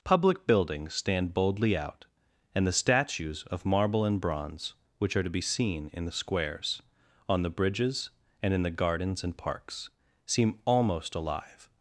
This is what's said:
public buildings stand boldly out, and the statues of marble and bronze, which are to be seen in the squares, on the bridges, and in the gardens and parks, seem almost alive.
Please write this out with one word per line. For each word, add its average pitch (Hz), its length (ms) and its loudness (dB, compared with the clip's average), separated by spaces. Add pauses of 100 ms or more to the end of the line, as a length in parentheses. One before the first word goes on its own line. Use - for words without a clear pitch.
public 185 440 4
buildings 80 460 2
stand 92 400 0
boldly 101 440 2
out, - 280 -8 (500)
and 98 100 4
the 90 80 4
statues 87 760 0
of 92 140 -6
marble 104 380 2
and 104 160 2
bronze, 76 540 -4 (260)
which 101 180 0
are 95 60 2
to 90 60 -2
be 85 120 -2
seen 85 540 -2
in 85 120 -6
the 85 60 -6
squares, - 720 -4 (460)
on 90 160 2
the 87 60 0
bridges, 98 600 -2 (320)
and 98 120 2
in 92 100 2
the 87 80 0
gardens 87 520 -2
and 87 140 -4
parks, - 520 -8 (360)
seem 110 400 2
almost 117 500 2
alive. 78 540 -6 (120)